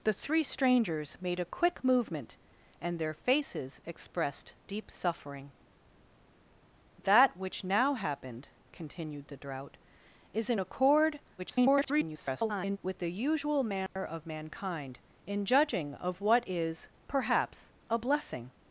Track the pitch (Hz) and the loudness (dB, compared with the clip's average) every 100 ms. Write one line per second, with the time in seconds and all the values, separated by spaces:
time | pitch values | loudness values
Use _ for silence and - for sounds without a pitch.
0 | - - - 320 294 - 262 254 196 156 | 0 -2 0 0 0 2 4 4 4 -2
1 | 151 - 180 175 170 - 349 - 254 254 | -4 -6 -2 -2 -4 0 0 2 4 4
2 | 240 156 117 - - - - - 175 170 | 2 -6 -8 -16 -20 -20 -20 -6 -4 0
3 | 156 151 - 285 285 165 135 - - - | -2 0 2 2 2 -6 -6 -8 -12 -12
4 | - - 147 - - - - 208 - - | -6 -2 -2 -2 -16 -18 -8 -8 -8 -2
5 | 180 165 143 139 139 - _ _ _ _ | -2 -2 -10 -10 -12 -18 _ _ _ _
6 | - _ _ _ _ - _ _ _ - | -20 _ _ _ _ -20 _ _ _ -6
7 | - 208 269 180 185 - 180 202 269 254 | 4 6 6 2 -8 -6 0 2 2 0
8 | 190 143 131 117 - _ _ - 156 - | -2 -4 -6 -10 -12 _ _ -12 -10 -6
9 | 156 147 139 135 139 135 139 - - - | -6 -8 -10 -12 -8 -8 -10 -16 -20 -20
10 | - - - 220 226 220 185 - 269 302 | -20 -20 -6 -4 0 0 -2 2 6 6
11 | 311 294 - - 180 - 247 277 285 302 | 4 -2 -16 -10 -2 4 6 6 4 0
12 | 160 156 - 131 220 202 196 196 185 185 | 0 -4 -4 -2 0 0 -2 -2 -4 -2
13 | 170 180 262 311 294 294 233 196 190 190 | -4 -2 0 0 2 0 0 -2 -4 -4
14 | 185 160 160 156 156 - 196 165 139 127 | -4 -6 -6 -8 -8 -8 -6 -4 -6 -12
15 | - _ - 202 196 262 302 196 147 139 | -20 _ -4 -2 2 4 4 0 -4 -4
16 | 180 175 202 240 233 180 165 165 - _ | -6 -2 2 2 2 -2 -2 -4 -12 _
17 | - 277 220 202 127 - - _ _ 233 | -4 -2 2 0 0 -8 -18 _ _ -2
18 | 240 294 - 131 123 _ _ | 0 -2 -2 -10 -10 _ _